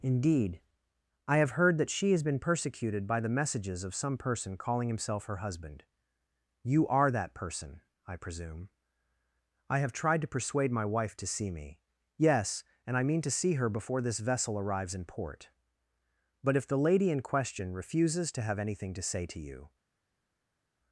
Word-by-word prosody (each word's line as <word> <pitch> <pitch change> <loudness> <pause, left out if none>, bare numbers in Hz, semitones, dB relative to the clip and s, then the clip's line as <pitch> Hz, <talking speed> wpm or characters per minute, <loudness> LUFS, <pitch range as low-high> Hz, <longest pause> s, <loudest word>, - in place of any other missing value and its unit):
"Indeed. 125 - +2 0.7
I 145 +2 +5
have 150 -3 +5
heard 175 +3 +5
that 150 - +1
she 200 0 +2
has 175 -5 +4
been 145 -3 0
persecuted 125 -11 -1
by 115 +2 +1
the 115 - -2
messages 115 -8 -1
of 95 -1 -8
some 140 +1 -2
person 110 -8 -3
calling 120 0 -1
himself 110 -2 -3
her 105 -2 -6
husband. 85 -8 -9 0.8
You 150 +6 +4
are 140 +2 +5
that 110 -7 -3
person, - - -8 0.2
I 90 - -9
presume." 85 +1 -11 1.0
"I 140 +1 +2
have 140 -4 0
tried 155 +4 +2
to 155 - -6
persuade 135 +2 +1
my 110 -3 0
wife 110 -2 -1
to 100 - -8
see 100 +2 -2
me. 75 -5 -12 0.3
Yes; 150 -10 +3 0.2
and 125 +2 -2
I 125 - +3
mean 160 +4 +2
to 145 - -2
see 180 +8 +3
her 120 -5 +1
before 120 +4 -2
this 120 -3 -1
vessel 120 -2 0
arrives 100 -1 -3
in 90 -2 -7
port." - - -10 0.9
"But 135 +1 +3
if 135 - +2
the 135 - 0
lady 185 +6 +5
in 140 -5 0
question 105 -8 -2
refuses 165 - +1
to 125 - -5
have 105 -2 -2
anything 105 -2 -5
to 95 - -9
say 90 0 -2
to 80 - -11
you?" 70 -1 -13
120 Hz, 180 wpm, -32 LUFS, 100-140 Hz, 1.0 s, I